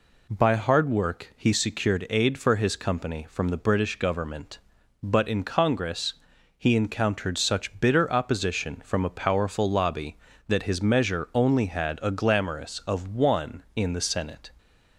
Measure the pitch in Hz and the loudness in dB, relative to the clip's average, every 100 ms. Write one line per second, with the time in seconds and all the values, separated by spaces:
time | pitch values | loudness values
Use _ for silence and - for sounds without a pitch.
0 | _ _ _ 107 113 110 107 139 151 110 | _ _ _ 4 4 4 4 4 4 0
1 | 87 85 - - 117 104 110 - 107 92 | 0 -4 -14 0 2 2 -2 0 0 0
2 | 92 110 123 135 127 107 101 - - 87 | 0 2 2 2 2 2 0 -2 -2 -2
3 | 82 80 78 - 90 87 110 104 107 - | -4 -8 -8 -2 -2 0 0 2 0 -2
4 | 92 85 78 76 - - _ _ _ _ | -2 -2 -6 -8 -12 -20 _ _ _ _
5 | 101 110 107 107 92 - 165 107 85 85 | 0 0 2 -2 -2 0 0 0 -4 -4
6 | - - _ _ _ _ 123 117 107 - | -8 -10 _ _ _ _ 2 2 0 0
7 | 110 101 95 87 - 98 - - 120 147 | 0 0 -4 -2 0 -2 -4 0 2 2
8 | 170 123 - 107 95 - 78 71 - 95 | 2 -2 0 -2 0 -4 -6 -10 -4 0
9 | 90 - 95 95 101 - 101 98 87 76 | 0 -2 0 0 0 0 2 2 0 -2
10 | 76 - - - - 101 104 90 104 123 | -10 -12 -20 -20 -2 -2 0 0 2 2
11 | 107 90 78 120 127 135 101 85 78 80 | 2 -2 -2 0 2 2 0 -2 -4 -2
12 | 104 98 110 107 95 73 73 - - 98 | -4 0 2 2 0 -6 -10 -10 -4 -4
13 | 92 110 143 98 73 78 - - 95 87 | -4 0 2 2 -2 -12 -8 -4 -2 -2
14 | - 90 76 - - - _ _ _ | -2 -4 -6 -12 -20 -20 _ _ _